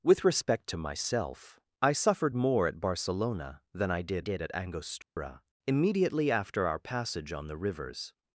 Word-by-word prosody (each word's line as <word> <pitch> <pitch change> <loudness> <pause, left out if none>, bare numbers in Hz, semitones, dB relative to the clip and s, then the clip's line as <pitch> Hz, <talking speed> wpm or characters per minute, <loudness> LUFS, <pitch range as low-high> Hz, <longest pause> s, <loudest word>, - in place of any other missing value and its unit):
With 370 - +7
respect 130 - +4
to - - -3
myself, 75 -4 -3 0.2
I 135 +2 +6
suffered 160 - +3
more 125 0 +4
at - - -5
Barcelona 90 - -2
than 95 0 0
I 85 0 0
did 90 0 -4
did 95 -1 -4
at 80 - -6
Angostura, 90 -1 -7 0.3
immediately 155 -1 +3
after 100 -4 +1
our - - 0
passage 90 -10 -4
on 75 +1 -7
the 75 0 -8
rivers. 100 -3 -5
100 Hz, 160 wpm, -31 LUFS, 85-135 Hz, 0.3 s, With